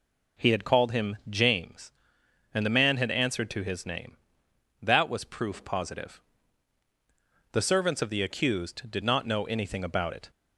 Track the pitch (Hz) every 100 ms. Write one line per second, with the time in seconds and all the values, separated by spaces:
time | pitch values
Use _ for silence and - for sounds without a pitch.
0 | _ _ _ _ 123 110 - 127 120 117
1 | 104 104 - 101 120 113 - - - _
2 | _ _ _ _ _ 110 107 120 139 131
3 | 123 120 127 - 110 107 95 92 92 85
4 | - _ _ _ _ _ _ _ 104 131
5 | 165 117 - - 110 92 - 95 87 -
6 | - - _ _ _ _ _ _ _ _
7 | _ _ _ _ _ 117 - 190 180 147
8 | 113 104 95 - 143 98 87 - 117 101
9 | 104 131 117 107 101 113 101 98 90 92
10 | 85 - - _ _